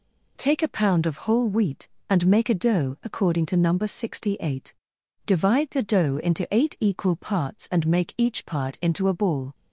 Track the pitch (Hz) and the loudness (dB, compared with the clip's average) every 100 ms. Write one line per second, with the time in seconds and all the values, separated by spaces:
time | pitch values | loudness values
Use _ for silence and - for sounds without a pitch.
0 | _ _ _ - 269 302 302 - 208 175 | _ _ _ -4 -2 0 -2 0 2 2
1 | 160 147 - 233 233 202 190 135 - - | 0 -4 -2 0 0 0 -2 -4 -14 -20
2 | - 185 175 208 226 185 240 202 135 135 | 0 2 4 2 2 0 2 0 -2 -4
3 | 214 - 185 165 160 175 170 180 208 - | -12 -2 0 0 0 2 2 0 -2 -4
4 | 220 - 208 196 165 135 - _ _ _ | -4 -4 -4 -4 -4 -6 -10 _ _ _
5 | _ _ - 180 190 254 302 285 214 202 | _ _ -2 2 4 2 0 -2 0 2
6 | 151 139 170 170 185 214 302 - 208 190 | 2 0 -2 -2 0 0 0 0 -2 0
7 | 190 170 - 196 139 - - 175 156 175 | -2 -2 -2 -2 -2 -6 -2 0 2 0
8 | 175 - 240 - - 151 131 - 170 160 | 0 0 -2 -2 -6 -4 -4 -2 -2 0
9 | 190 175 202 143 131 - _ | -2 0 0 -2 -6 -12 _